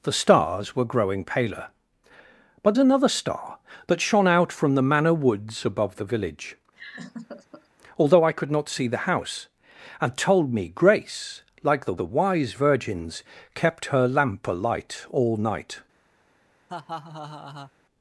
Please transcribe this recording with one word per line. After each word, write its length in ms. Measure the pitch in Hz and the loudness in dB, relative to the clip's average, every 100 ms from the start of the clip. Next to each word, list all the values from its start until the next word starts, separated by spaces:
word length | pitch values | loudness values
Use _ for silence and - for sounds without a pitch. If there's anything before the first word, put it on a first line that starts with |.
The 80 | - | -4
stars 640 | - - 170 78 92 - | -2 6 6 6 -4 -4
were 180 | 131 117 | -4 0
growing 300 | 123 98 98 | 0 0 -2
paler; 440 | - 135 117 87 - _ _ _ _ - - - _ _ | -4 -2 -2 -4 -14 _ _ _ _ -20 -20 -20 _ _
but 100 | 208 214 | 2 4
another 320 | 269 269 262 | 4 6 2
star, 480 | - - - - - _ - - | 0 -6 -8 -10 -16 _ -20 -2
that 140 | 165 | -2
shone 260 | - 214 185 | 2 4 6
out 260 | 175 165 | 4 2
from 220 | - 151 | 0 2
the 80 | 135 | 2
Manor 320 | 131 147 160 | 4 2 2
woods 500 | 165 135 104 107 110 | 4 2 2 -6 -6
above 300 | 117 98 101 | -6 -2 -4
the 100 | - | -4
village, 500 | 95 117 92 73 - - _ _ - - - - - - _ - _ _ - - | -6 -4 -4 -8 -18 -18 _ _ -20 -18 -16 -18 -18 -20 _ -20 _ _ -18 0
although 260 | 147 175 | 6 6
I 100 | 160 | 6
could 180 | - 143 | 0 -2
not 180 | 151 147 | -2 -4
see 180 | - 123 | -4 -4
the 220 | 113 - | -2 -2
house, 380 | 160 - - - _ _ - - - | -2 -4 -14 -16 _ _ -20 -20 -6
and 160 | 139 | -6
told 380 | - - 190 143 | -2 2 2 2
me 160 | 113 87 | -2 -4
Grace, 720 | - 180 196 - - - - _ _ | 4 4 4 -2 -14 -14 -18 _ _
like 240 | 143 147 - | -2 0 -2
the 120 | 90 | -4
the 120 | 87 | -4
wise 440 | 123 196 180 123 | -2 0 0 -2
virgins, 720 | - 143 139 - 90 82 - - - - | 0 2 2 -2 -8 -8 -12 -18 -20 -18
kept 380 | - 165 - - | -2 -2 -2 -2
her 160 | 135 123 | 0 2
lamp 400 | 135 135 98 - | 2 0 -2 -6
alight 580 | 90 113 92 - - - | -2 -2 -4 -8 -18 -6
all 260 | 151 117 110 | -2 0 0
night. 460 | 107 87 - - _ _ _ _ _ _ _ _ _ 175 147 160 160 156 151 151 156 147 139 _ _ _ | -2 -4 -10 -18 _ _ _ _ _ _ _ _ _ -16 -12 -12 -12 -16 -16 -16 -18 -18 -20 _ _ _